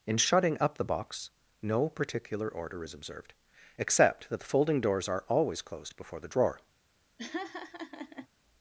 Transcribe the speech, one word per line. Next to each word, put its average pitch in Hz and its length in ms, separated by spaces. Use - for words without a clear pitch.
In 110 100
shutting 175 420
up 151 200
the 101 120
box - 380
no 110 260
particular 110 640
order 82 340
is 78 120
observed, 76 400
except - 520
that 113 80
the - 140
folding 147 280
doors 98 280
are 95 200
always 120 340
closed - 340
before - 240
the 82 80
drawer. 95 340